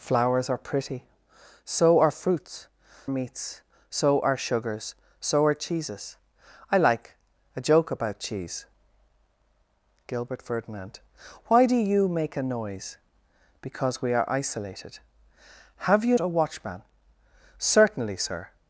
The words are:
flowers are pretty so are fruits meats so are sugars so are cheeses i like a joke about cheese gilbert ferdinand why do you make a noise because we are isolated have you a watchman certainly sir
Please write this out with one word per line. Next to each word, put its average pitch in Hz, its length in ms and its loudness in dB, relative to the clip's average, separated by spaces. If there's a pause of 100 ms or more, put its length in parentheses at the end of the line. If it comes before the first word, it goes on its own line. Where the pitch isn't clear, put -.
flowers 127 480 0
are 127 80 -2
pretty 135 460 -6 (600)
so 170 360 4
are 151 100 6
fruits - 580 -4 (420)
meats - 520 -8 (300)
so 143 300 2
are 131 180 0
sugars 113 560 -4 (260)
so 151 240 2
are 151 80 4
cheeses 147 640 -6 (560)
i 190 60 4
like 123 380 2 (380)
a 135 60 -6
joke 156 300 4
about 110 280 -4
cheese - 460 -8 (1400)
gilbert 120 340 -6
ferdinand 110 600 -8 (480)
why 247 180 6
do 247 100 2
you 202 320 2
make 160 280 -2
a 139 60 -2
noise 110 540 -6 (640)
because 127 400 -4
we 123 140 0
are 120 160 2
isolated 113 680 -6 (840)
have 214 240 4
you 240 140 4
a 175 80 0
watchman 151 540 -2 (760)
certainly 127 580 2
sir 90 300 -8 (220)